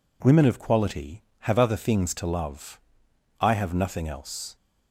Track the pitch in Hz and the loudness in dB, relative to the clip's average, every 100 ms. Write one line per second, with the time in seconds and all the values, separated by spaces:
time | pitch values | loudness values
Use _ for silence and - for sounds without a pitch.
0 | _ _ 123 160 139 101 - 113 104 - | _ _ 4 6 6 2 0 0 0 -6
1 | 73 98 _ _ - 107 120 104 - 107 | -12 -14 _ _ -2 2 2 0 0 0
2 | 90 - 87 85 78 69 - - _ _ | 0 -4 -4 -4 -6 -10 -18 -20 _ _
3 | _ _ _ _ 107 107 98 87 95 90 | _ _ _ _ 0 0 -2 -2 -4 -4
4 | 80 67 - - - _ _ _ _ | -8 -10 -12 -14 -14 _ _ _ _